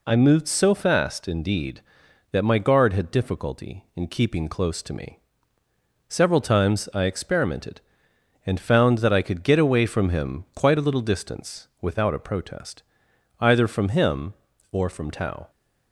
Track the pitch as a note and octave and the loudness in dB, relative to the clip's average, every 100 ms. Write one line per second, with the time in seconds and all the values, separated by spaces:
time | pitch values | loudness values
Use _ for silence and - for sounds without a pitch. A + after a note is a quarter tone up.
0 | - A#2 C3+ D#3 D#3 - F#3+ G3+ F#3 B2+ | 0 4 6 4 2 2 2 2 2 0
1 | C#2 - - E2 D#2+ G2 C#2 B1 _ _ | 0 -6 -6 -4 -2 -4 -4 -10 _ _
2 | _ _ _ F#2+ G#2+ A2+ G2+ C3+ B2 F#2+ | _ _ _ -2 2 2 4 4 4 2
3 | E2+ B2+ - F2+ D2+ C2 - F#2+ _ - | 0 -2 -2 -6 -6 -8 -14 -16 _ -8
4 | F2 - A#2 F2 D#2 - F2 E2 - C#2+ | -6 -2 -2 -2 -6 -2 -4 -4 -10 -12
5 | - - _ _ _ _ _ _ _ _ | -12 -18 _ _ _ _ _ _ _ _
6 | _ - F3 E3 - G#2+ G2 G#2 - G2 | _ 0 2 2 2 4 4 0 -2 -2
7 | F#2 - - F3+ A2 C2+ - - _ _ | -2 -2 -4 -2 0 -4 -10 -16 _ _
8 | _ _ _ _ - F#2 - A#2 B2 A#2 | _ _ _ _ -4 -4 2 4 4 4
9 | A2+ G2 - F2 F2 D3+ D3 B2 A2+ - | 2 2 0 -4 2 4 4 2 2 0
10 | F#2+ E2+ C#2 C2+ - - C#3 D3+ D3 C3+ | 0 0 -2 -8 -12 0 2 2 0 -2
11 | A2 F#2+ - - - - - _ F2+ A2 | -2 -4 -4 -12 -12 -18 -20 _ -6 -2
12 | G#2 C#2+ - G2+ - - - - _ _ | -2 -2 -6 -8 -6 -16 -16 -20 _ _
13 | _ _ _ _ A#2 A#2+ A2+ - G2 D3 | _ _ _ _ 2 4 2 0 0 2
14 | B2 C#2 D#2 - _ _ _ F#2+ F2+ - | 0 0 -8 -14 _ _ _ -4 -4 -6
15 | D#2 - E2+ - - _ _ _ _ | -10 -6 -8 -8 -16 _ _ _ _